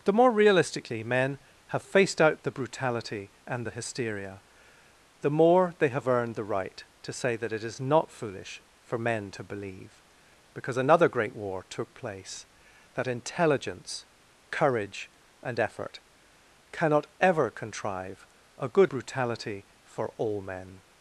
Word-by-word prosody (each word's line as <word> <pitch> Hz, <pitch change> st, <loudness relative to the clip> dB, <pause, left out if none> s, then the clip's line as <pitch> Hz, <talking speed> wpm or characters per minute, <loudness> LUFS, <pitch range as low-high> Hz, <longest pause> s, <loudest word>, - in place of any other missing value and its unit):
The 200 Hz, -, +3 dB
more 250 Hz, +4 st, +8 dB
realistically 185 Hz, -, +4 dB
men 130 Hz, +4 st, +1 dB, 0.3 s
have -, -, -4 dB
faced 195 Hz, -3 st, +4 dB
out 155 Hz, -2 st, +5 dB
the -, -, -3 dB
brutality 120 Hz, -5 st, -5 dB, 0.2 s
and 120 Hz, -3 st, -6 dB
the -, -, -5 dB
hysteria, 110 Hz, -5 st, -6 dB, 0.8 s
the 145 Hz, -, +1 dB
more 170 Hz, +3 st, +6 dB
they 155 Hz, -3 st, +4 dB
have 130 Hz, 0 st, -4 dB
earned 120 Hz, -3 st, +1 dB
the 115 Hz, -, -5 dB
right 95 Hz, -2 st, -5 dB, 0.2 s
to -, -, -9 dB
say 120 Hz, -2 st, -1 dB
that 115 Hz, -1 st, -6 dB
it 110 Hz, 0 st, -5 dB
is 115 Hz, +4 st, -8 dB
not 155 Hz, +5 st, +3 dB
foolish 105 Hz, -5 st, -11 dB, 0.2 s
for 125 Hz, -, -4 dB
men 115 Hz, -4 st, -2 dB
to -, -, -12 dB
believe, 100 Hz, -2 st, -12 dB, 0.6 s
because 135 Hz, -1 st, -6 dB
another 160 Hz, +6 st, +7 dB
great -, -, -2 dB
war 95 Hz, -4 st, -8 dB
took -, -, -8 dB
place, 95 Hz, -1 st, -11 dB, 0.5 s
that 125 Hz, -, -3 dB
intelligence, 135 Hz, +4 st, -1 dB, 0.4 s
courage -, -, 0 dB, 0.3 s
and -, -, -4 dB
effort -, -, -4 dB, 0.7 s
cannot 150 Hz, -2 st, +2 dB
ever 185 Hz, -4 st, +5 dB
contrive 95 Hz, -4 st, -8 dB, 0.3 s
a -, -, -5 dB
good 190 Hz, -5 st, +6 dB
brutality 115 Hz, -, -5 dB, 0.2 s
for -, -, -7 dB
all 105 Hz, -2 st, -3 dB
men. 95 Hz, 0 st, -12 dB
120 Hz, 145 wpm, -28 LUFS, 105-150 Hz, 0.8 s, more